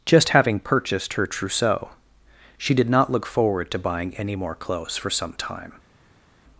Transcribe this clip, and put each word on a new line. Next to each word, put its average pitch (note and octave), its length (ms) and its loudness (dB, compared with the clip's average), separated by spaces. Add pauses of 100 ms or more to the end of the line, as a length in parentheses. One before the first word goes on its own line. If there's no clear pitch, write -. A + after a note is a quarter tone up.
Just D#3+ 240 6
having A#2 300 4
purchased - 540 -2
her G2+ 140 0
trousseau,, - 600 -2 (680)
she - 160 -2
did B2 160 4
not B2+ 220 2
look A#2+ 160 -2
forward G2+ 420 0
to G2 100 -4
buying F2+ 380 -4
any G2+ 180 -4
more F2+ 200 -6
clothes E2+ 420 -6
for G2 140 -4
some - 220 -4
time. F2 400 -10 (880)